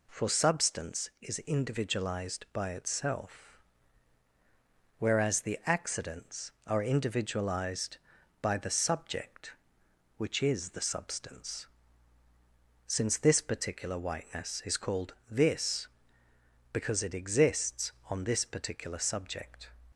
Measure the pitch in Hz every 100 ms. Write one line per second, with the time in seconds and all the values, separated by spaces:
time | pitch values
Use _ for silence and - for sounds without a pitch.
0 | - - 107 - 151 160 - - 85 90
1 | - _ - - - 143 131 117 101 104
2 | 92 90 92 - - 107 95 87 - -
3 | 143 131 104 - - - _ _ _ _
4 | _ _ _ _ _ _ _ _ _ _
5 | 113 110 107 101 107 104 - 170 - -
6 | 85 85 - - - _ - 107 110 143
7 | 131 117 107 107 101 92 92 95 - -
8 | _ - _ _ 107 101 95 - - 160
9 | - - - - - - _ _ _ _
10 | _ _ 107 - 139 110 92 - - -
11 | - - - 64 - - - _ _ -
12 | _ - - _ _ _ _ _ - -
13 | 110 - 151 151 - 113 - - 90 90
14 | 87 80 - 82 85 - 95 - - 95
15 | 90 - - 110 156 98 - - - _
16 | _ _ _ _ _ _ _ 110 - 104
17 | 98 92 95 107 151 - - - - -
18 | - 95 95 117 - 98 - 85 87 87
19 | - 104 95 - - - - - -